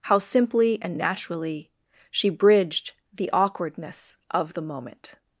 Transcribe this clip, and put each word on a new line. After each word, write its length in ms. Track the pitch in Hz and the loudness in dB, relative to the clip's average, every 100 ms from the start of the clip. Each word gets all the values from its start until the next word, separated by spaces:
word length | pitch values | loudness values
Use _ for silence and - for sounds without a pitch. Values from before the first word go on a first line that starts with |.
How 160 | - - | 2 2
simply 640 | - 254 240 233 226 214 | 4 2 2 2 2 0
and 160 | 185 175 | -6 -4
naturally 720 | 175 185 - 170 160 151 - _ _ _ _ | -4 -4 -6 -8 -8 -10 -14 _ _ _ _
she 200 | - 208 | -2 -2
bridged 640 | 156 202 208 175 - - _ _ | 4 6 6 4 -4 -8 _ _
the 160 | - 190 | -8 -2
awkwardness 840 | 180 196 190 165 - 160 - - - _ | 2 2 0 -8 -8 -8 -4 -4 -8 _
of 220 | 175 160 | -4 -2
the 80 | 175 | -6
moment! 540 | 156 139 127 - - - _ _ | -8 -10 -12 -14 -14 -14 _ _